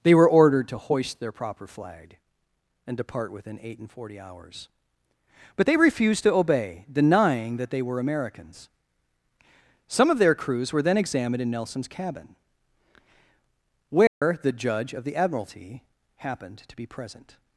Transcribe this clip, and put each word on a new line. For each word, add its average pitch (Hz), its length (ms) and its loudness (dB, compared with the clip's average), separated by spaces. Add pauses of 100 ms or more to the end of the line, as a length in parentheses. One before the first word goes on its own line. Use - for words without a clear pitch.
They 170 120 8
were 165 140 8
ordered 143 400 6
to 127 80 -8
hoist 131 420 -4
their 113 120 -8
proper 104 360 -12
flag, 87 500 -18 (720)
and 123 100 -8
depart 117 340 -8
within 107 300 -14
eight 113 180 -14
and 110 120 -16
forty 107 280 -16
hours; 90 480 -20 (880)
but 196 120 2
they 294 100 4
refused 233 480 2
to 208 80 6
obey, 123 580 0
denying 143 680 2
that 123 120 -8
they 131 120 -4
were 123 180 -4
Americans. 120 720 -8 (1160)
Some 277 220 2
of 302 80 2
their 175 160 6
crews 123 380 -4
were 151 100 0
then 175 140 2
examined 123 460 -2
in 120 80 -4
Nelson's 117 380 -8
cabin, 156 480 -12 (1500)
where 170 520 2
the 135 120 0
judge 117 400 -4
of 120 100 -10
the 139 120 -8
Admiralty 123 680 -6 (380)
happened 107 480 -12
to - 80 -20
be 117 100 -12
present. - 520 -18 (180)